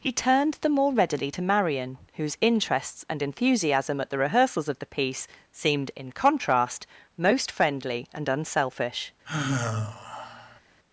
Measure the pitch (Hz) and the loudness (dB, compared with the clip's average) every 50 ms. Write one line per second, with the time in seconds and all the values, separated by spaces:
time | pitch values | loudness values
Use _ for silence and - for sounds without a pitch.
0 | - 254 240 - - 254 262 269 285 311 294 - - 302 294 277 277 285 269 226 | -4 -4 -4 0 2 4 4 4 4 2 0 0 0 2 4 4 4 4 4 2
1 | 185 156 151 135 143 139 - - 180 185 202 208 190 165 143 131 127 127 131 - | 2 2 2 -2 -2 -4 -4 -2 0 2 2 2 2 2 0 -2 -4 -6 -8 -12
2 | - _ _ - 156 151 - _ 220 233 240 220 - - 135 135 - - - - | -16 _ _ -4 -4 -4 0 _ 2 4 4 2 2 2 0 -2 -2 -6 -14 -16
3 | - - 156 143 143 143 139 - 240 262 262 220 170 151 143 135 135 - 143 139 | -8 -8 -4 -2 -2 -4 -2 0 2 2 4 4 2 2 2 2 0 0 -2 -2
4 | 131 _ - 139 135 147 165 240 262 254 - 170 147 156 135 _ - _ - - | -2 _ 0 0 0 2 4 2 2 4 2 -4 -2 -2 -4 _ -8 _ -4 -4
5 | 135 131 131 - - - - - _ _ _ - - 156 147 143 139 127 - - | -4 -4 -4 -8 -12 -14 -16 -20 _ _ _ -2 0 0 0 2 -2 -6 -8 -12
6 | 135 131 - - - 277 311 277 - - 131 123 123 120 - - - _ - - | -16 -14 -8 2 2 2 2 2 0 2 2 2 2 0 -4 -14 -16 _ -20 -20
7 | - _ _ - 165 190 247 269 - - - - 180 151 139 135 131 131 120 120 | -20 _ _ 0 2 2 2 2 -2 -6 -2 0 0 0 0 -2 -4 -6 -6 -6
8 | - _ - 156 151 135 131 147 160 - - 156 139 131 - - 127 123 - - | -8 _ -10 -6 -2 -2 0 -2 -2 -2 0 0 0 0 -2 -4 -4 -4 -4 -8
9 | - - _ _ _ - 160 156 139 135 135 123 117 113 110 110 107 107 - - | -12 -12 _ _ _ -8 -6 -4 -2 0 0 0 -2 -2 -2 -4 -4 -6 -8 -14
10 | - - - - - - - - - - - - _ _ _ _ _ _ | -16 -16 -16 -14 -16 -16 -18 -20 -20 -20 -20 -20 _ _ _ _ _ _